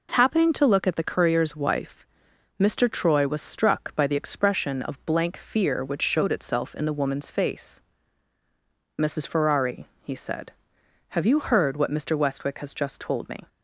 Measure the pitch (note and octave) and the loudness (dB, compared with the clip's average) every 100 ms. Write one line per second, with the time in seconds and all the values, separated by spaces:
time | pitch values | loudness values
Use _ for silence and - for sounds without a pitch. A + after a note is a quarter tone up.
0 | - - B3+ D#4+ E4 D4 C#4 G3 F#3+ E3+ | 0 2 4 4 2 4 4 4 2 -2
1 | - - E3+ E3 D#3 D3+ C#3+ - - - | -4 2 4 4 0 0 -2 -2 -6 -18
2 | _ _ _ _ _ _ G3+ - A#3+ - | _ _ _ _ _ _ 0 2 0 2
3 | F3 D3 C#3+ D3 - - A3 B2 - - | 2 2 2 -2 -8 0 2 2 -2 -2
4 | C#3+ C#3+ - - G3+ G3 C#3+ C3+ - D3 | 0 0 -4 0 0 0 -4 -4 -6 -6
5 | - E3 E3+ - - A3 F3 B2+ C3+ C#3+ | -2 0 0 -4 -4 0 0 0 -4 -4
6 | - D#3+ D3 - - B2 B2+ - D3+ D3 | 0 0 0 -2 -2 -2 -2 -4 -4 0
7 | C#3 C#3 - - F3 - - - _ _ | -2 -2 -4 -2 -2 -2 -14 -20 _ _
8 | _ _ _ _ _ _ _ _ _ - | _ _ _ _ _ _ _ _ _ -2
9 | D3+ - - E3 D#3 C#3+ B2+ B2 - _ | -2 -2 -2 2 4 2 0 -4 -16 _
10 | - C3+ - - - _ _ _ _ _ | -10 -8 -6 -8 -8 _ _ _ _ _
11 | _ F3 E3+ D4 - A3+ C#3+ C#3+ D3 D3+ | _ 0 2 2 2 2 2 0 -2 -2
12 | - D#3 C#3+ - C#3+ - C#3+ - C#3 - | -2 0 0 -2 -8 -6 -12 -6 -6 -6
13 | - B2+ - - - _ | -4 -4 -4 -12 -14 _